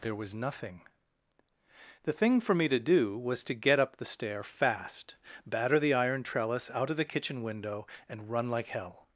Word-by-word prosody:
There 110 -2 -4
was 105 -1 -8
nothing. 115 -6 -7 1.2
The 155 - -1
thing 240 +6 +4
for 215 -4 +3
me 165 -2 +4
to 130 -4 +3
do 115 - +3
was 125 0 -2
to - - -3
get 140 +4 +5
up 135 -1 +2
the - - -9
stair 105 -3 -3
fast, - - -2 0.3
batter 125 +7 +3
the 150 -1 +3
iron 125 +1 +2
trellis 120 +1 -2
out 130 +3 -1
of 160 - -2
the 160 - +2
kitchen 145 -5 -3
window, 105 -1 -7 0.2
and 110 -3 -12
run 120 +1 -1
like 115 -1 -2
hell. - - -9
125 Hz, 190 wpm, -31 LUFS, 110-140 Hz, 1.2 s, get